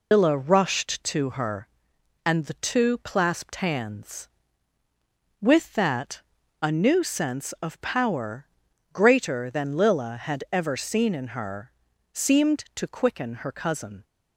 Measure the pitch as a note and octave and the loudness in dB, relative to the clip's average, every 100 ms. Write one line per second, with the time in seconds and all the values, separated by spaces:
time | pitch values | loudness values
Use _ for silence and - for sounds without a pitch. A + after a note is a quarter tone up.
0 | _ G#3+ E3+ C#3+ C3+ G3 F3+ - - - | _ 4 4 0 4 4 4 -4 -4 -8
1 | - D#3+ C3+ C3 A#2 G2+ - _ _ _ | -4 -2 -2 -2 -4 -6 -12 _ _ _
2 | _ _ E3 E3 C#3+ - - B3+ A#3+ A#3+ | _ _ 0 0 -2 -8 -2 2 2 0
3 | - G3+ F3 E3+ - - F#3 C#3 A2 G#2 | -2 0 0 -2 -12 -6 -4 -2 -6 -10
4 | - - - _ _ _ _ _ _ _ | -14 -16 -18 _ _ _ _ _ _ _
5 | _ _ _ _ G#3 D#4+ - - F3 B2 | _ _ _ _ 4 4 4 -2 -2 -2
6 | C#3 - _ _ _ _ D#3 D#3 G#3+ F4+ | -6 -14 _ _ _ _ -2 2 4 4
7 | D#4+ - C#3+ B2+ - - E3 - - B3+ | 0 -4 -4 -4 -8 -8 -10 -8 -4 -2
8 | B3 D3+ A2 A#2 _ _ _ _ _ - | 0 -2 -4 -10 _ _ _ _ _ 4
9 | A3 C4 - B2 B2 D3 C#3+ D3 G#3+ E3 | 6 6 2 -4 -4 -4 -2 2 4 4
10 | A#2 A#2 - C#3 - F#3 D#3 C3 - A3 | -2 -8 -6 -6 -2 -2 -2 -4 -2 0
11 | A#3 D#3+ B2+ A#2+ G2+ G2 A#2+ _ _ _ | 0 -2 -6 -8 -6 -8 -12 _ _ _
12 | _ - - C#4 D4+ D4+ - - F3 - | _ -6 2 4 4 0 -4 -8 -8 -2
13 | B3 - A#2+ A#2 C#3 - E3+ D#3 G#2 G2 | -2 -2 -8 -6 -8 -6 -4 -4 -8 -16
14 | _ _ _ | _ _ _